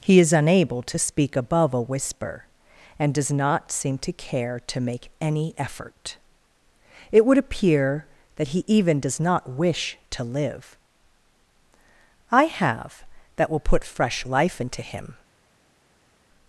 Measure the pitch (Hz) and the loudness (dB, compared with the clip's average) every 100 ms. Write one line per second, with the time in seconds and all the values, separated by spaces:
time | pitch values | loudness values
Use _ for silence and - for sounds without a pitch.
0 | - 185 165 160 151 190 143 123 - 170 | 8 6 8 4 4 4 2 -4 -6 -4
1 | - - 139 135 120 170 156 127 117 135 | -4 0 0 -2 -2 0 2 0 -4 -6
2 | - - 95 76 - _ _ - - - | -6 -8 -12 -12 -20 _ _ -20 -20 -4
3 | 147 139 139 143 139 160 - - 143 135 | 0 0 0 0 0 -2 -4 -6 -6 -6
4 | - - - 135 120 123 - 131 123 120 | -8 -10 -6 -4 -4 -8 -8 -6 -4 -6
5 | - _ 156 151 160 - 135 - - _ | -14 _ -2 -2 -4 -6 -10 -10 -16 _
6 | - - _ _ _ _ _ _ _ - | -18 -18 _ _ _ _ _ _ _ -20
7 | - 214 226 269 269 - 185 147 135 147 | 2 4 6 2 2 0 2 4 2 -2
8 | - _ _ - 147 175 - 214 170 151 | -8 _ _ -8 -4 -4 2 2 4 0
9 | 135 - 165 180 - 127 175 - - - | -2 -2 -2 -2 -4 -2 -2 -2 -8 -12
10 | _ - 117 135 - 69 - _ _ _ | _ -10 -6 -4 -4 -6 -18 _ _ _
11 | _ _ _ _ _ _ _ _ _ _ | _ _ _ _ _ _ _ _ _ _
12 | _ _ _ 240 311 - 156 120 - - | _ _ _ 2 2 0 0 -2 -8 -18
13 | - - _ - 156 156 - 170 - - | -20 -20 _ -4 -2 0 4 4 2 -2
14 | 127 - 127 131 175 - 127 - - 101 | -2 -2 -2 2 2 0 -8 -8 -12 -14
15 | 98 - _ _ _ _ _ _ _ _ | -14 -20 _ _ _ _ _ _ _ _
16 | _ _ _ _ | _ _ _ _